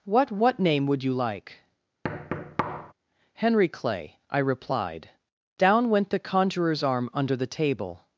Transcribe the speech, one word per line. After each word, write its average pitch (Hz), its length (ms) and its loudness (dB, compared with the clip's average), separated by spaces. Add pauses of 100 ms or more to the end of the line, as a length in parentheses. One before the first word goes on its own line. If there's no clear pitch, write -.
What 240 260 2
what 226 280 2
name 147 280 4
would 139 160 0
you 131 100 0
like?" 117 440 -4 (1800)
"Henry 214 340 2
Clay," 92 600 -6
I 143 100 0
replied. 123 720 -2 (460)
Down 220 320 4
went 202 200 2
the 196 100 -2
conjurer's 175 640 0
arm 123 300 0
under 135 240 -2
the 127 100 -4
table. 104 540 -4 (160)